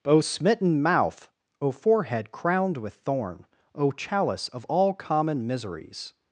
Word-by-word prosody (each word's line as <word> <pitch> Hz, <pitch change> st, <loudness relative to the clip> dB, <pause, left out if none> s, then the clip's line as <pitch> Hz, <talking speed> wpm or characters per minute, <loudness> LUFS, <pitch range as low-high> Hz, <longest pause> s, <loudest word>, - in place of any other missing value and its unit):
O 150 Hz, +2 st, +7 dB
smitten 175 Hz, 0 st, +2 dB
mouth! 170 Hz, +3 st, +2 dB, 0.3 s
O 140 Hz, -1 st, 0 dB
forehead 125 Hz, -, +1 dB
crowned 180 Hz, -2 st, 0 dB
with 105 Hz, -3 st, -9 dB
thorn! 130 Hz, -11 st, -5 dB, 0.3 s
O 140 Hz, -2 st, +1 dB
chalice 190 Hz, +7 st, -2 dB
of 125 Hz, -2 st, -13 dB
all 190 Hz, +5 st, +3 dB
common 155 Hz, -8 st, -1 dB
miseries! 105 Hz, -11 st, -8 dB
150 Hz, 135 wpm, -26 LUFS, 125-180 Hz, 0.3 s, O